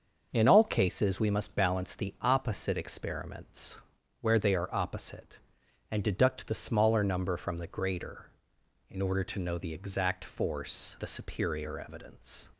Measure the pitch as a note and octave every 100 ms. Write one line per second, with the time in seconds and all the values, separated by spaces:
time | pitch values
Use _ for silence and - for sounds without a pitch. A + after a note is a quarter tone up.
0 | _ _ _ A#2+ A2+ F#3+ A3 - F#2 -
1 | G2+ F#2+ G#2+ G2+ - - F#2 F#2 F#2+ -
2 | A2 - B2 B2+ - G2+ - F2+ - -
3 | - D#2 E2 E2 - - - - - _
4 | _ _ A2+ A2+ G#2 F#2 F2 A2 F2+ -
5 | - - - - _ _ _ _ _ G#2+
6 | G2+ F#2 B2+ - - A2 - G#2+ A2 A2+
7 | G2+ F#2 F#2 F2 - E2+ E2+ - F#2+ F2+
8 | - - - _ _ _ _ _ _ F#2+
9 | F#2+ F#2+ F#2 G2 F2 F2 E2+ D#2+ G2 F#2+
10 | F#2 - - - F#2 D2 D2 - - -
11 | - - - - F#2 D#2 D2+ D2+ - -
12 | - A#1+ - - -